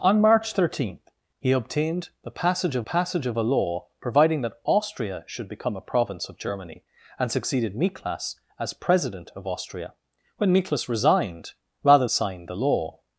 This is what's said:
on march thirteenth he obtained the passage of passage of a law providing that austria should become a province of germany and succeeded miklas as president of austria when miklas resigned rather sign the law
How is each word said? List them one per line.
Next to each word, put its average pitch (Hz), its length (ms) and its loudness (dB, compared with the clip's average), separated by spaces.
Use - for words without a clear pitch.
on 208 160 4
march 220 340 4
thirteenth 143 600 -2
he 131 120 2
obtained 156 560 -2
the 120 60 -10
passage 175 440 -2
of 123 120 -2
passage 170 440 -2
of 120 120 -2
a 113 80 2
law 104 420 0
providing 147 420 4
that 117 220 -6
austria 107 640 -2
should - 200 -8
become 107 280 -4
a 95 60 -8
province 117 460 -2
of - 120 -18
germany 98 420 -8
and 123 100 -2
succeeded 113 460 -2
miklas 107 580 -4
as 113 160 -6
president 127 640 -2
of 95 100 -10
austria 90 480 -8
when 190 140 4
miklas 180 360 0
resigned 117 640 0
rather 143 260 6
sign 92 380 -4
the 92 100 -8
law 107 420 -2